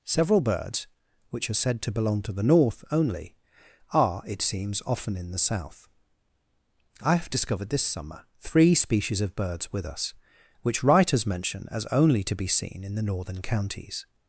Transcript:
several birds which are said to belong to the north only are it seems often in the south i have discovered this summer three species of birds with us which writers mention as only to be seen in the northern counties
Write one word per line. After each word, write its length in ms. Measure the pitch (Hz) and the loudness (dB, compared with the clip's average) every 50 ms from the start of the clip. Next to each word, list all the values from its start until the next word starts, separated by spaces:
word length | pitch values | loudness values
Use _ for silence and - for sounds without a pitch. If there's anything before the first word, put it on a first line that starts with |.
| _ | _
several 380 | - - 160 165 165 214 196 | -2 0 0 2 4 4 4
birds 460 | 131 113 95 80 80 - - - - - _ _ _ _ _ _ _ _ | 4 2 0 0 -2 -6 -8 -8 -8 -10 _ _ _ _ _ _ _ _
which 200 | - 120 - - | -6 -6 -4 -4
are 100 | 107 - | -2 -2
said 220 | - 127 120 113 | 0 -2 -2 -2
to 100 | - - | -4 -4
belong 300 | 101 113 110 107 107 104 101 | -2 0 0 0 0 0 -2
to 100 | - 92 | -4 -4
the 100 | 98 101 | 0 4
north 400 | 123 160 175 143 117 - - - _ | 6 8 8 6 4 0 -6 -6 _
only 460 | 151 160 160 123 90 78 80 - _ _ _ _ _ _ _ _ _ _ _ _ | 0 0 0 0 -2 -6 -8 -14 _ _ _ _ _ _ _ _ _ _ _ _
are 300 | - 160 131 95 87 95 - | 2 2 4 4 0 -4 -8
it 160 | 196 101 - | -8 -6 -4
seems 400 | - - - 95 98 101 101 - - | -4 -4 -4 -4 -4 -4 -6 -6 -2
often 300 | 127 123 - - 117 101 | -4 -4 -2 -2 -6 -6
in 160 | 92 90 87 | -6 -6 -6
the 60 | 92 92 | -4 -4
south 500 | - - 117 95 76 73 - - - _ _ _ _ _ _ _ _ _ _ _ _ _ _ _ _ _ _ _ _ _ _ - | -2 -2 -2 -4 -4 -8 -16 -20 -20 _ _ _ _ _ _ _ _ _ _ _ _ _ _ _ _ _ _ _ _ _ _ -6
i 140 | - 143 170 | 0 0 0
have 140 | 170 - - | 0 0 -4
discovered 400 | - 127 - - 110 90 101 104 | -4 -4 -2 -2 -4 -4 -2 -4
this 140 | 143 135 - | -4 -4 -4
summer 420 | - - 85 73 76 78 - - _ _ _ | -4 -8 -8 -10 -10 -12 -14 -18 _ _ _
three 360 | - - - 160 160 175 175 | -18 2 6 6 8 8 6
species 460 | - - - 117 104 - - 110 92 | 4 2 0 0 0 0 0 -2 -2
of 160 | 104 92 _ | -2 -2 _
birds 360 | - 101 90 87 87 - - | -4 -4 -4 -4 -8 -8 -6
with 140 | - 101 85 | -6 -6 -6
us 280 | 80 73 - - - - - _ _ _ _ _ _ _ _ | -6 -8 -8 -8 -10 -10 -16 _ _ _ _ _ _ _ _
which 220 | _ 120 117 - 123 | _ -2 -2 2 4
writers 420 | 131 156 190 185 - - 117 - | 6 6 6 6 4 2 0 0
mention 420 | 104 90 90 90 - - 98 95 - | 0 -2 -2 -4 -6 -8 -8 -12 -8
as 160 | - 110 110 | -8 -8 -6
only 360 | - 120 131 156 160 135 104 95 | 0 2 4 6 6 4 2 0
to 120 | - 101 | -2 -4
be 120 | 92 95 92 | -4 -2 -4
seen 360 | - - - - - 92 98 | -2 -4 -4 -8 -10 -10 -10
in 100 | 98 101 | -6 -4
the 80 | 110 | -2
northern 400 | 107 104 98 90 92 - 92 92 | -2 -2 -2 -4 -6 -8 -8 -8
counties 640 | - - 117 104 98 98 - - 95 98 - - - _ _ _ _ | -2 -2 -2 0 -2 -4 -6 -10 -12 -12 -12 -14 -14 _ _ _ _